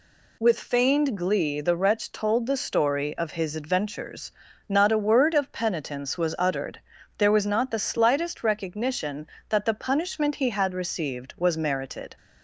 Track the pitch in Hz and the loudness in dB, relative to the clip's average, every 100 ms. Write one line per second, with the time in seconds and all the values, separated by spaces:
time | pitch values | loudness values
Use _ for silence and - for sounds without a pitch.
0 | _ _ _ _ 233 226 - 240 254 294 | _ _ _ _ 2 2 0 2 4 4
1 | 285 196 175 208 151 147 156 175 190 226 | 2 0 0 2 0 0 0 2 2 0
2 | - - 214 233 233 269 - 180 147 143 | -4 -4 0 0 0 -4 0 0 2 0
3 | 147 - 160 160 156 156 151 180 208 - | -2 -4 -6 -2 -4 -4 -2 0 0 -6
4 | - - - _ - - _ 196 208 220 | -10 -12 -16 _ -20 -20 _ 2 4 2
5 | 208 226 311 311 277 - 226 175 - 143 | 4 4 4 2 -2 -2 -2 -2 -4 -6
6 | 143 - 165 160 180 151 - - _ - | -6 -2 -2 2 0 0 -6 -10 _ -20
7 | - - 208 214 202 208 254 220 - 226 | -20 0 4 4 2 0 0 -2 -4 2
8 | 226 277 339 - 226 214 185 202 247 254 | 4 4 -2 -2 -2 -2 -6 -4 -4 -2
9 | 147 139 156 - _ 214 214 214 - 277 | -4 -6 -10 -18 _ 0 0 -2 0 0
10 | 359 - 294 285 254 202 190 185 175 - | 0 -2 -2 0 -2 0 -2 -2 -6 -4
11 | 147 123 131 - 175 160 156 135 135 - | -4 -4 -10 0 0 2 0 -2 -4 -8
12 | - - _ _ | -12 -14 _ _